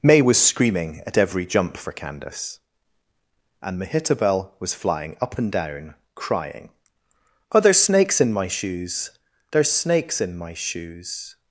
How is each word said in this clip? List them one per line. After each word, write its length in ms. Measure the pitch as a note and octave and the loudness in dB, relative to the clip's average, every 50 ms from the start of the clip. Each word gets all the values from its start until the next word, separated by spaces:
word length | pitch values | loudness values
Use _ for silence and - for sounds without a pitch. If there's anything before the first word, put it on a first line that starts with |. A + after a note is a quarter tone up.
| - | 8
May 200 | D3 D#3 D3+ C3+ | 8 8 8 8
was 180 | B2 A#2 - | 6 6 6
screaming 640 | - - - - C3 A#2 F#2+ F2 E2 D#2+ D#2 - - | 4 2 4 2 2 2 2 -2 -4 -6 -10 -12 -12
at 100 | - - | 0 2
every 300 | A2 G2 F2+ F#2 F#2 F2+ | 2 2 4 0 -4 -4
jump 320 | F2 - G#2 F#2 F2 - | 2 2 0 0 0 -6
for 140 | - - E2 | -10 -12 -12
Candace, 640 | - - E2 D2 D2 C#2+ - - - - - - - _ _ _ _ _ _ _ _ _ _ _ _ _ _ _ _ _ _ _ _ _ | -10 -10 -12 -12 -10 -12 -14 -14 -12 -12 -12 -12 -14 _ _ _ _ _ _ _ _ _ _ _ _ _ _ _ _ _ _ _ _ _
and 180 | - F#2+ F#2 F2+ | -10 -8 -6 -6
Mehitabel 720 | F#2+ F#2+ - D#3+ D#3+ - D3 A2+ A2 G2+ F#2+ F#2+ F#2+ - _ _ | -6 -2 -2 -2 -2 -2 -4 0 0 0 0 0 -4 -8 _ _
was 140 | F#2+ F2+ - | -10 -10 -10
flying 420 | - - G2 E2 D#2 D2+ D#2+ - _ | -4 -4 -4 -4 -4 -6 -12 -8 _
up 160 | B2+ B2 - | -8 -8 -4
and 140 | - A#2+ G#2 | -6 -6 -4
down 420 | G2 F#2+ E2 D2+ D2 C#2+ D#2 D#2 D2+ _ _ _ _ | -2 -4 -4 -6 -10 -12 -14 -16 -18 _ _ _ _
crying: 560 | - - - A#2 F2 D#2 C2+ - - - - _ _ _ _ _ _ _ _ _ _ _ _ _ _ _ _ | -14 -6 -4 -4 -4 -4 -8 -12 -14 -18 -20 _ _ _ _ _ _ _ _ _ _ _ _ _ _ _ _
"Oh 80 | - A3 | 2 6
there's 200 | G3+ G#3 F3+ - | 6 6 6 6
snakes 400 | - - F#3+ F#3+ F#3+ F#3+ - - | 4 6 6 4 4 4 4 2
in 140 | C3+ A#2 G#2+ | 2 2 2
my 140 | G2+ F#2+ | -2 -2
shoes! 640 | F#2 - - - F#2+ F2+ F2 F2+ F2 - - - - _ _ _ _ _ _ _ _ | -4 -4 -6 -4 -6 -6 -6 -6 -6 -6 -8 -8 -10 _ _ _ _ _ _ _ _
There's 200 | - D#3 D3 - | 0 0 2 2
snakes 480 | - - - E3+ E3+ E3 D#3+ - - - | 0 -2 0 0 0 0 0 -2 -4 -4
in 200 | G#2+ F2+ F2 E2+ | -4 -4 -4 -10
my 160 | E2+ E2+ E2+ | -10 -10 -10
shoes!" 800 | - - - - F2 E2+ E2+ E2+ E2+ F2+ - - - - - - _ _ _ | -10 -8 -8 -8 -8 -10 -12 -14 -14 -12 -12 -12 -12 -14 -16 -20 _ _ _